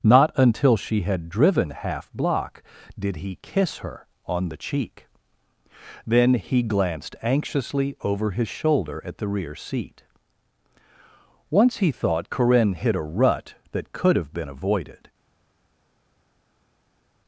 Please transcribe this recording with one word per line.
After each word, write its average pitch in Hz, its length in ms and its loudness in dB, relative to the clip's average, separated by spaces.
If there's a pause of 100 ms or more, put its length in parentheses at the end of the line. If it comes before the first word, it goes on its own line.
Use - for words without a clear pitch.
Not 127 320 6
until 127 420 4
she 107 240 -4
had 85 280 -4
driven 113 400 2
half 76 440 -8
block 127 500 -4 (340)
did 98 200 -4
he 92 240 -8
kiss - 380 -2
her - 280 -12 (180)
on 87 240 -2
the 78 80 -6
cheek. - 520 -6 (960)
Then 120 280 4
he 120 280 0
glanced 95 600 -2
anxiously 139 800 -2
over 101 300 -2
his 113 160 -2
shoulder 85 560 -2
at 87 140 -10
the 107 100 -4
rear 90 260 -4
seat. - 500 -8 (1500)
Once 220 280 4
he 180 120 4
thought 90 400 -2
Corinne 120 440 4
hit 98 200 0
a 87 80 -2
rut 85 520 0 (180)
that 92 200 -6
could 180 240 2
have 78 180 -2
been 80 140 -6
avoided. 82 600 -4 (2250)